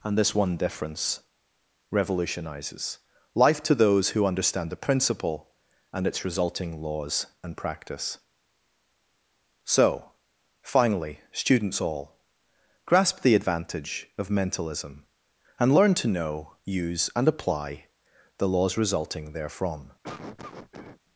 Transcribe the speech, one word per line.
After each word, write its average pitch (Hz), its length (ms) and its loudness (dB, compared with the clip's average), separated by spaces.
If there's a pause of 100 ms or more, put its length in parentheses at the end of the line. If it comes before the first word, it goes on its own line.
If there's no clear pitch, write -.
And 104 140 2
this 107 180 2
one 92 220 2
difference 80 640 -4 (680)
revolutionizes 87 1080 -2 (340)
Life, 139 300 4
to 147 120 4
those 101 340 6
who 104 160 2
understand 90 460 0
the - 140 -10
Principle 107 680 0 (420)
and 92 140 0
its - 180 -2
resulting 87 560 -2
laws 78 460 -4 (160)
and 85 140 -10
practice. - 600 -8 (1500)
So, - 480 2 (500)
finally, 95 580 0 (100)
students 107 480 0
all, 78 380 -6 (720)
grasp 185 340 2
the 120 140 8
advantage 85 840 -2
of 101 140 -4
Mentalism, 80 760 -4 (540)
and 131 160 4
learn 196 200 6
to - 120 -2
know, 78 480 -2 (100)
use 87 500 -2
and 127 140 2
apply 76 580 -4 (520)
the 98 100 0
laws 92 300 2
resulting 80 540 -2
therefrom. 76 580 -6 (1300)